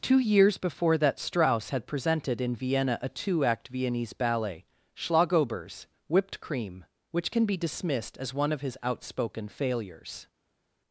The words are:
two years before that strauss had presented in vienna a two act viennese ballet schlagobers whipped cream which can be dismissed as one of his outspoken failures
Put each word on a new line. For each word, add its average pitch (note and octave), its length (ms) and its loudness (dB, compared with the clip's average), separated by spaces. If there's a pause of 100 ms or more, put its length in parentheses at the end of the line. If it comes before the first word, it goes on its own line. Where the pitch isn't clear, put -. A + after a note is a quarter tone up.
two C4 160 4
years G#3 400 6
before E3 400 0
that C#3+ 220 2
strauss C3+ 500 2
had C3 180 -4
presented C#3+ 540 -2
in B2 160 -2
vienna C3 460 0
a C3 80 -4
two E3+ 340 -2
act A#2 240 0
viennese B2 460 -4
ballet A2+ 500 -2 (320)
schlagobers D#3 920 0 (200)
whipped F#3+ 320 0
cream G2+ 460 -6 (260)
which E3+ 200 -2
can A3+ 140 2
be G3+ 120 0
dismissed D3+ 600 -4
as C3 160 -8
one D3 200 0
of C#3 80 -4
his C3+ 200 -6
outspoken A#2 680 -4
failures A2+ 800 -6 (640)